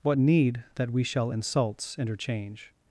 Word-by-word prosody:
What 145 -1 +2
need 135 -4 +4
that 125 -2 -2
we 125 +1 +2
shall 120 -2 -1
insults 110 0 -2
interchange? 110 -3 -6
120 Hz, 145 wpm, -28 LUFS, 110-135 Hz, -, need